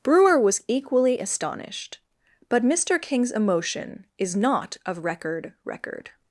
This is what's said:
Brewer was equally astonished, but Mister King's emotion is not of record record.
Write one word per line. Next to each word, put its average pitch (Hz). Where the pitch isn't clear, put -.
Brewer 349
was 196
equally 254
astonished, -
but 240
Mister 339
King's 247
emotion 190
is 180
not 202
of 170
record 165
record. -